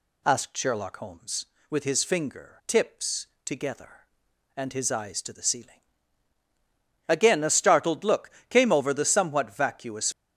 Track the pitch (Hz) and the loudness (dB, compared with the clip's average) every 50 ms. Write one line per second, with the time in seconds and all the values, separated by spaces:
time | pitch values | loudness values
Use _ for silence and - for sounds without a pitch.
0 | _ _ _ _ _ 147 135 123 - _ - - - 135 120 104 101 92 - - | _ _ _ _ _ 0 0 0 -2 _ -8 -6 -4 -4 -4 -4 -8 -10 -12 -14
1 | - - - - _ - - - - _ _ _ _ _ 151 143 - 135 135 127 | -16 -16 -16 -18 _ -10 -10 -10 -10 _ _ _ _ _ -6 -4 -4 -2 -2 -2
2 | - - 185 175 156 123 - 85 71 - - _ _ - - 220 - - _ _ | -2 0 -2 -2 -2 -6 -10 -12 -20 -20 -20 _ _ 2 2 2 2 2 _ _
3 | - - - - - _ _ _ _ - 147 123 147 139 120 - - - - - | -8 -6 -6 -8 -10 _ _ _ _ -10 -8 -6 -6 -8 -8 -10 -16 -20 -20 -20
4 | _ _ _ _ _ _ _ _ _ _ _ - 135 131 - 135 127 127 127 113 | _ _ _ _ _ _ _ _ _ _ _ -8 -8 -6 -6 -6 -4 -4 -4 -4
5 | 107 104 85 - - - 107 - - - - 123 113 _ _ _ _ _ _ _ | -6 -8 -10 -10 -10 -10 -16 -6 -4 -4 -4 -4 -8 _ _ _ _ _ _ _
6 | _ _ _ _ _ _ _ _ _ _ _ _ _ _ _ _ _ _ _ _ | _ _ _ _ _ _ _ _ _ _ _ _ _ _ _ _ _ _ _ _
7 | _ - 165 160 - 202 202 151 151 156 - - - 202 175 147 - 170 160 165 | _ -2 2 4 6 4 4 4 0 0 0 4 6 6 6 6 4 0 -4 -2
8 | 185 214 175 - - - _ - _ _ - 247 262 226 170 147 123 139 139 143 | 0 0 0 0 -2 -12 _ -20 _ _ 4 4 6 6 4 4 4 2 0 0
9 | 147 - - 208 185 160 139 147 131 107 101 - 143 123 - - - 120 104 107 | 0 2 2 2 0 2 0 -2 -2 -2 -2 -2 -2 -2 -2 -8 -12 -12 -8 -4
10 | - - - _ _ _ _ | -6 -6 -6 _ _ _ _